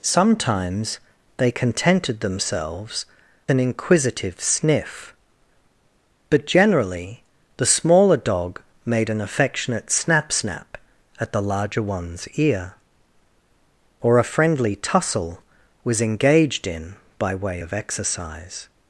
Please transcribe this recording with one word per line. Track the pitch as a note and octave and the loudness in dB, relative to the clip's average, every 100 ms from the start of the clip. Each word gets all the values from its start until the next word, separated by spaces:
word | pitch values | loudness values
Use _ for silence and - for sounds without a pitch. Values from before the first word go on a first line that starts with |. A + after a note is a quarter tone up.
Sometimes | - - G#3 A3 - G2 F2+ G2 G#2+ - _ _ _ - | 2 2 4 2 0 0 -2 -4 -6 -10 _ _ _ 0
they | B2+ | 0
contented | - B2 - E3+ F#3 - A2 | 2 -2 0 2 2 0 -4
themselves | G#2 F#2+ - F#2+ D#2 F2 A2 - - _ _ _ - | -4 -4 -4 -4 -6 -10 -10 -12 -12 _ _ _ -2
an | C3+ | 0
inquisitive | B2+ - - F3 C3 - F#2+ - | 0 -4 4 4 4 -4 -8 -6
sniff, | - - D#3 C3+ - - - _ _ _ _ _ _ _ _ _ _ _ _ | -4 0 2 0 -2 -14 -18 _ _ _ _ _ _ _ _ _ _ _ _
but | D3 - | 0 4
generally | F3 G#3+ E3 F#2+ F2+ F2+ A#2+ _ _ _ - | 4 4 4 0 -4 -10 -16 _ _ _ -4
the | B2+ | 0
smaller | - D#3+ F3+ G3+ D3 | 2 6 6 8 4
dog | - F2+ F2 - _ _ | 2 -2 -2 -8 _ _
made | - A#2 A2 | -2 0 0
an | G#2+ | -2
affectionate | G2+ - C#3 - - A2+ - | -2 0 0 0 -4 -6 -2
snap | - - D#3+ - | -4 2 2 2
snap | - G#2 - - - _ _ _ - | -4 -4 -8 -12 -20 _ _ _ -8
at | A2+ | -4
the | G#2+ | -2
larger | G2+ G2 G2+ A#2+ | 0 -2 -2 -4
one's | G2+ F#2+ E2+ F2 - | -4 -6 -8 -10 -10
ear, | - D3+ G2+ F2+ - _ _ _ _ _ _ _ _ _ _ _ _ | -2 0 0 -6 -16 _ _ _ _ _ _ _ _ _ _ _ _
or | A#2+ A#2+ | 4 4
a | |
friendly | A#2 - D#3+ D3+ A#2 G2+ | 4 2 2 2 0 -2
tussle | - F#3 - A2 E2+ F2 _ _ _ _ | 0 0 0 -4 -4 -10 _ _ _ _
was | B2 A2 | -4 -2
engaged | A2+ G#2+ C3+ D#3+ D3+ - G2 | 0 2 4 6 4 -2 -8
in | E2 E2 G2 _ _ | -8 -12 -18 _ _
by | G2+ | -4
way | F#2+ G2+ F2+ | -2 -4 -6
of | D#2+ | -6
exercise. | G#2 - - G2 - E2 D#2+ F2 - - _ | -6 -6 -6 -6 -6 -10 -14 -14 -16 -18 _